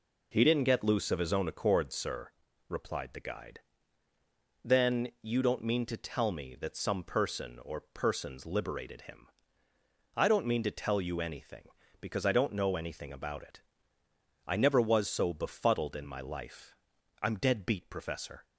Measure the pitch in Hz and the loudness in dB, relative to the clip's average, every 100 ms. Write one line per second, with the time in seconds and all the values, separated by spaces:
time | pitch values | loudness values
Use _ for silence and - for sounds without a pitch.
0 | _ _ _ 107 131 156 127 127 107 104 | _ _ _ 4 6 6 4 2 4 2
1 | - 87 82 98 87 - 110 92 76 - | 2 0 2 2 0 0 2 2 2 -6
2 | 76 62 57 _ _ _ _ 85 - 73 | -6 -6 -10 _ _ _ _ -8 -4 -8
3 | 67 - 62 55 57 - _ _ _ _ | -6 -10 -10 -10 -12 -18 _ _ _ _
4 | _ _ _ _ _ _ 110 127 123 123 | _ _ _ _ _ _ 4 6 6 2
5 | 120 _ 110 120 127 123 113 123 117 113 | -2 _ -2 2 4 2 0 0 -2 -6
6 | - - 113 80 65 65 78 - - 98 | -6 0 0 0 -8 -6 -6 -4 -2 -2
7 | - 113 101 - 60 60 67 76 _ - | 0 0 0 -2 -10 -12 -8 -8 _ 0
8 | 117 - 76 65 82 98 90 69 64 67 | 0 0 -6 -10 -2 -2 0 -6 -6 -12
9 | - 53 58 _ _ _ _ _ _ _ | -14 -18 -20 _ _ _ _ _ _ _
10 | _ - 175 208 120 120 107 - - 104 | _ 0 2 4 2 0 -2 -2 0 0
11 | 87 85 82 76 - - - _ _ _ | 0 -2 -2 -6 -12 -18 -18 _ _ _
12 | 98 101 98 110 139 101 98 90 82 78 | -8 -2 2 2 2 0 0 0 -4 -8
13 | 71 69 76 73 - - _ _ _ _ | -12 -8 -8 -8 -12 -20 _ _ _ _
14 | _ _ _ _ - 95 135 139 110 110 | _ _ _ _ -4 2 6 6 6 4
15 | 101 - 90 80 82 - 117 95 76 73 | 4 0 0 0 -6 0 2 2 0 -6
16 | 71 67 67 71 58 - - _ _ _ | -8 -8 -6 -8 -8 -16 -20 _ _ _
17 | _ _ 113 101 131 117 92 95 _ - | _ _ -2 0 0 0 0 -2 _ -8
18 | - 71 - 69 _ | -6 -8 -8 -14 _